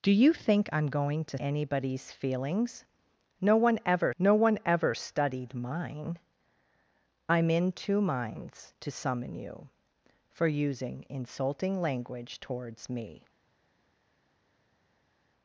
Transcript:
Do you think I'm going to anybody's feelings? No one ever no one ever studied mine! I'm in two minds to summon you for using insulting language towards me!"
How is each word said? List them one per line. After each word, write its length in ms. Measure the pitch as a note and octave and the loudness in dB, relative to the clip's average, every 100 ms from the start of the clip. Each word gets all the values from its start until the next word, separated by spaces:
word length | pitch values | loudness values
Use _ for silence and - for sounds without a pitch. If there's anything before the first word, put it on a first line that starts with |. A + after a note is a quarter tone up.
Do 60 | G3 | 4
you 240 | G3+ C4+ | 6 6
think 340 | E4 - G#3 G3+ | 4 2 2 2
I'm 160 | D#3 D3+ | 0 0
going 380 | D3 C#3+ D3+ | 0 -2 -2
to 120 | D#3 C3 | -4 -4
anybody's 720 | C#3 D3 D3 C#3 C3 C3 - | -2 -2 -2 -2 -2 -6 -8
feelings? 760 | - C3+ B2+ C3+ F#3+ A#3 - _ _ _ _ _ _ | -6 -4 -2 -2 -2 -2 -6 _ _ _ _ _ _
No 160 | F#3+ A3 | 4 6
one 220 | A#3 A3 - | 6 2 2
ever 260 | F3+ D3+ - | 2 2 4
no 160 | F#3 | 4
one 240 | G#3+ A3+ G#3+ - | 6 4 4 2
ever 280 | E3+ D3 | 2 2
studied 640 | A#2 - - C#3+ B2+ B2 | 0 -4 0 0 -2 -6
mine! 640 | B2 B2 D#3 C3+ - C#3+ E3+ _ _ _ _ _ _ _ _ _ _ - | -6 -6 -6 -6 -8 -8 -8 _ _ _ _ _ _ _ _ _ _ 0
I'm 200 | E3+ E3 | 2 4
in 220 | E3 F3+ | 4 2
two 300 | - - G3+ | -2 -2 0
minds 760 | G3 B2+ A2+ - - - - _ | 2 -2 -4 -8 -14 -16 -20 _
to 100 | - | -10
summon 460 | - C#3 B2 C3+ | -4 -2 -2 -6
you 340 | E3+ A2+ - C#3+ _ _ _ _ _ _ | -10 -10 -12 -18 _ _ _ _ _ _
for 160 | - E3 | -2 0
using 580 | D3 D3 C3 B2+ C3 - | 2 0 -2 -6 -8 -10
insulting 680 | C3+ B2 - C3+ C#3+ F#3 F#3+ | -10 -8 -4 -4 -2 -2 0
language 640 | E3 B2+ A#2+ B2 A#2+ - | 0 -2 -4 -10 -10 -14
towards 480 | - B2 A#2+ A2+ - | -8 -6 -6 -12 -6
me!" 360 | B2 G#2 D2 _ _ _ _ _ _ _ _ _ _ _ _ _ _ _ _ _ _ _ _ _ _ | -6 -6 -14 _ _ _ _ _ _ _ _ _ _ _ _ _ _ _ _ _ _ _ _ _ _